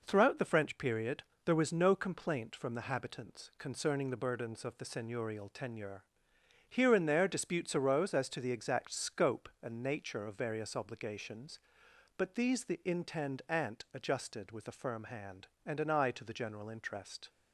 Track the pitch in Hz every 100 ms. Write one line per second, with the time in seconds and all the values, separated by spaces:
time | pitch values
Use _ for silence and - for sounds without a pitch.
0 | - 196 254 - - 160 147 - 135 110
1 | 113 151 _ _ - 160 156 165 185 190
2 | 190 165 - 143 110 - 131 120 110 123
3 | 120 - 113 - - _ 143 120 156 139
4 | 135 120 131 120 117 113 123 - 123 135
5 | 113 120 113 107 101 - 131 113 101 98
6 | _ _ _ _ _ _ _ - 254 214
7 | 156 151 190 151 - 175 - 156 135 139
8 | 196 143 131 - 123 120 - 123 - -
9 | - - 165 - - _ 120 117 127 151
10 | - 117 104 101 120 110 107 127 107 117
11 | 113 104 - 110 143 - _ _ - -
12 | _ - 185 - 247 254 - 170 - 175
13 | 165 170 143 131 - 165 123 113 - 131
14 | - 135 - 117 95 113 120 - 139 113
15 | 107 120 98 95 - _ - 147 151 151
16 | 131 - 113 110 113 104 107 113 - 101
17 | - - - _ _